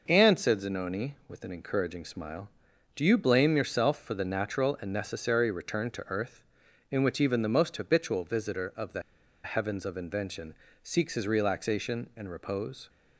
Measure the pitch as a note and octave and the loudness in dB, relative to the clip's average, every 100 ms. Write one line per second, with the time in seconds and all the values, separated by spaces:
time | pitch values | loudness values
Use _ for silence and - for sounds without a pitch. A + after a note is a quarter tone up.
0 | - F3 A3 F3+ - G#2 G2 F#2+ F2+ F#2+ | 4 6 8 6 4 2 0 -4 -4 -4
1 | C3 C#3+ - F2+ G2 F2 - G#2 F2 F2 | -6 -8 -18 -12 -10 -10 -4 -2 -2 -6
2 | E2 - D#2 E2 G2+ _ _ _ _ - | -10 -10 -8 -10 -12 _ _ _ _ 0
3 | D#3 A3+ C3 B2 D3+ D3+ - - A#2+ D3 | 4 4 6 6 6 4 0 2 2 0
4 | - G2+ F#2 F#2+ G#2 - C3+ - G2+ G2+ | -6 -4 -2 -2 -2 0 -2 -2 -4 -4
5 | G2 A2 - A#2 A#2 F2+ - G#2+ A#2+ - | -4 -6 0 2 2 -2 -4 -4 -4 -8
6 | - G2 A#2 - _ _ _ _ _ C3+ | -6 -6 -6 -12 _ _ _ _ _ 0
7 | C3+ - C#3+ A#2+ A2 B2+ E3 - G2 E3 | 0 2 2 2 2 2 2 -4 2 2
8 | - F#2+ F2 A2+ G#2 F#2 F#2 - G#2 F#2 | 2 -4 -2 -4 -2 -4 -6 -6 -6 -6
9 | - _ _ _ - - G#2 G2+ G2 F2+ | -10 _ _ _ -4 -2 -2 -4 -4 -6
10 | E2+ G#2 G2 - D#2+ - - _ - - | -4 -4 -4 -8 -12 -16 -20 _ -2 0
11 | - A#2+ G2+ A2 G#2 F#2 - G#2 - A#2 | 0 -2 0 2 2 0 -2 -2 -2 -6
12 | A#2+ - G2 E2+ - G2 A#2+ C3+ - _ | -8 -12 -10 -10 -6 -4 -4 -10 -18 _
13 | _ | _